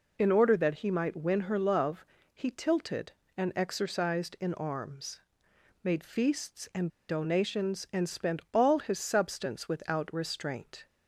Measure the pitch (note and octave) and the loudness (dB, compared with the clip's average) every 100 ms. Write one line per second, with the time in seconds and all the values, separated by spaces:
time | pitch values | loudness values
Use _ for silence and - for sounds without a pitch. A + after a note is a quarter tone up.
0 | _ - G3 F#3+ A3+ G#3 D#3 D3+ G#3 F3+ | _ 0 4 6 6 6 4 2 0 0
1 | E3 - D#3+ G3 F#3 G#3 G3 F#3+ C#3 E3+ | 0 -2 0 0 0 0 2 2 0 -4
2 | - _ _ - C4 - - E4 - A2+ | -14 _ _ -6 -6 -2 0 0 0 -6
3 | - _ _ - F#3 - F#3 - G3 - | -6 _ _ -4 -2 0 -4 -2 -4 0
4 | F3 E3+ F3 - F3+ - D3+ C#3 A#2+ C#3 | 0 -2 -4 -6 -4 -4 -4 -4 -8 -12
5 | - - _ _ _ _ _ _ F#3 E3 | -14 -14 _ _ _ _ _ _ -2 -2
6 | - - B3+ C#4+ - - - F#3 F3 _ | -2 0 2 0 -6 -14 -10 -4 -4 _
7 | - D#3+ D#3+ F3 G3+ G#3+ F#3+ G3 - F#3+ | -4 -2 2 2 2 0 -2 -4 -4 -2
8 | F3 - F3 E3 _ A3 B3+ D4+ - G3 | -2 -2 -2 -2 _ 4 6 4 0 -4
9 | - A3 F#3+ - D#3+ A2+ - D#3 - D#3+ | 0 0 0 -4 -6 -6 -6 -6 -2 -2
10 | D3+ E3 D#3 - D3+ B2 - - - _ | -2 -6 -6 -6 -6 -6 -10 -20 -20 _